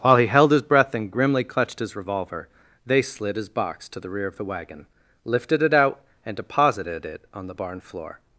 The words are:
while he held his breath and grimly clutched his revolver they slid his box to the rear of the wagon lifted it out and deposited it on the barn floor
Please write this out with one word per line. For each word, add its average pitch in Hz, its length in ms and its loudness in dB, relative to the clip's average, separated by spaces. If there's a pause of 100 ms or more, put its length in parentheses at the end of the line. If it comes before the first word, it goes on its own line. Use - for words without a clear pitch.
while 127 160 8
he 120 100 4
held 143 240 6
his 143 120 4
breath 139 320 2
and 107 160 -6
grimly 131 340 0
clutched - 360 -4
his 110 160 -6
revolver 92 520 -8 (380)
they 131 160 4
slid 104 340 -6
his 107 140 -6
box 90 400 -6
to - 100 -12
the 92 100 -12
rear 98 180 -6
of 90 100 -10
the 104 80 -8
wagon 82 420 -10 (380)
lifted 123 360 0
it 151 120 2
out 143 260 2 (260)
and 104 120 -8
deposited 92 680 0
it 78 280 -12
on 95 140 -10
the 92 60 -12
barn 92 280 -8
floor - 400 -14 (160)